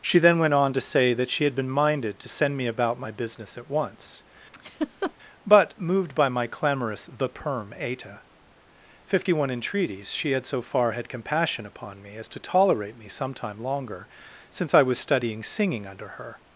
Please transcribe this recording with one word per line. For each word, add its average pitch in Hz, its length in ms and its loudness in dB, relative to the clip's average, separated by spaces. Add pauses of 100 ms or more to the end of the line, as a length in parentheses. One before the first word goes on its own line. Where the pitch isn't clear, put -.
She - 160 2
then 170 220 8
went 156 160 4
on 139 180 4
to 127 80 0
say 127 320 4
that 123 160 0
she - 140 0
had 143 100 2
been 131 160 -2
minded 139 500 0
to - 100 -12
send 143 280 0
me 131 80 -2
about 120 340 0
my 110 120 -8
business 110 460 -8
at 120 120 -16
once, - 540 -6 (1200)
but, 196 320 8
moved 180 360 -2
by 139 160 4
my 123 180 0
clamorous 127 640 -2
THE 131 180 -4
PERM 117 500 -6
ATA. 123 440 -10 (840)
Fifty 180 280 0
one 147 180 2
entreaties, 120 640 -4
she 147 180 -2
had 131 140 0
so 127 160 -2
far 120 300 0
had 117 180 -8
compassion 151 560 -2
upon 101 360 -14
me 101 140 -16
as 113 140 -10
to - 100 -10
tolerate 127 560 2
me 107 140 -18
some 135 240 -6
time 104 260 -8
longer, 117 480 -6 (420)
since - 240 -2
I 156 80 10
was 127 160 4
studying 113 460 0
singing 139 420 -2
under 95 240 -12
her. 120 300 -12 (160)